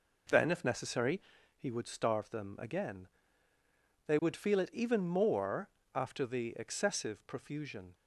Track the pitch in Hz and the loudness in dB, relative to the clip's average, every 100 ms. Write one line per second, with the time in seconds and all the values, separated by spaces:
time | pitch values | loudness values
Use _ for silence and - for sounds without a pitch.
0 | _ _ - 127 131 170 127 117 - 131 | _ _ 4 4 6 2 0 -2 -2 0
1 | 120 185 - - _ _ 143 117 113 - | 0 0 -8 -20 _ _ -4 -4 -6 0
2 | 120 107 - 113 98 101 113 170 175 95 | 2 2 -2 -8 -8 -10 -6 -4 -4 -8
3 | 92 _ _ _ _ _ _ _ _ _ | -16 _ _ _ _ _ _ _ _ _
4 | - 151 160 - 208 202 180 - 233 233 | 0 2 2 0 2 2 2 -2 0 2
5 | 175 175 214 113 98 131 202 _ _ 131 | 2 2 4 4 2 -2 -4 _ _ -4
6 | 131 - 127 123 117 113 113 - 202 - | -4 -2 -2 -2 -4 -6 -8 0 0 0
7 | 113 101 - 131 - 147 139 113 92 87 | -4 -6 -10 -12 -8 -8 -8 -10 -14 -18